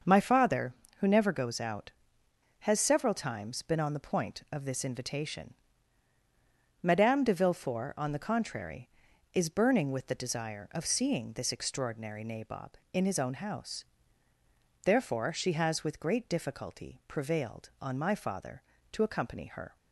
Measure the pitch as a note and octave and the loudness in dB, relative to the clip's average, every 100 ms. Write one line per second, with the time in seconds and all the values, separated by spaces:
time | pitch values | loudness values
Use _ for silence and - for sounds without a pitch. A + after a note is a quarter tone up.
0 | - G3 - B3+ A#3+ B2 B2 - - _ | 8 6 8 4 6 2 -2 -8 -20 _
1 | G3 G#3 G#3 C#3+ A#2+ A#2 A#2 G#2 - _ | 6 6 4 0 -2 -2 -4 -6 -10 _
2 | _ _ _ _ _ _ - G#3+ - D4+ | _ _ _ _ _ _ 0 2 4 4
3 | A#3+ F#3+ C#3 A2+ G#2 B2 - D#3+ D3+ D3 | 2 0 -4 -6 -6 -10 -2 0 0 -2
4 | - F#3 A2 - - D3 C#3 B2+ C3+ B2 | -2 -2 -2 -8 -10 -8 -4 -4 -4 -6
5 | B2+ C#3+ D3+ - - - _ _ _ _ | -6 -4 -4 -8 -12 -18 _ _ _ _
6 | _ _ _ _ _ _ _ _ F3+ F3 | _ _ _ _ _ _ _ _ 2 6
7 | G#3+ C#4 A#3+ E3+ F#3 E3+ - A#2 C3 - | 6 6 4 4 4 2 -4 -4 -6 -4
8 | D3+ D3 - A3+ G#3 A2+ E2+ D2 - _ | -4 -4 -2 -2 -2 -6 -8 -10 -14 _
9 | _ _ _ - D#3+ - A#3+ B3 C#3 C3+ | _ _ _ -2 0 2 4 4 2 -2
10 | - B2+ B2 A#2+ A2+ G#2 G#2 E3+ - - | -4 -6 -4 -4 -6 -8 -8 -6 -2 0
11 | C4 G3+ A2 A2+ B2 A#2+ - - B2 A2+ | 2 0 -2 -4 -4 -4 -6 -2 -2 -4
12 | A2 G#2+ A2 A2+ A2 G2 - - _ F3+ | -8 -8 -6 -8 -8 -10 -10 -18 _ 0
13 | F#3+ F3+ B2+ C3 G#3 E3 - - - _ | 2 2 0 -2 -6 -8 -8 -12 -14 _
14 | _ _ _ _ _ _ _ _ - A#3 | _ _ _ _ _ _ _ _ 2 2
15 | - A#2 B2 E3 F#3 D#3+ D#3+ D#3+ D#3 - | 2 -2 -2 -2 -2 2 0 0 -4 -4
16 | D3+ A#3 - E3+ - - F#2+ - - - | -2 -2 0 -4 -2 -8 -12 -12 -16 -16
17 | _ - C#3 E3 A#2+ - - _ C3+ C3 | _ -6 -2 -2 -2 -8 -20 _ -6 -2
18 | E3+ G#3 - F#2+ A#1+ - _ _ _ - | -2 -2 -4 -6 -10 -16 _ _ _ -2
19 | G#3+ - B2 F#2+ C#2+ - - _ _ | 0 0 -6 -8 -10 -12 -14 _ _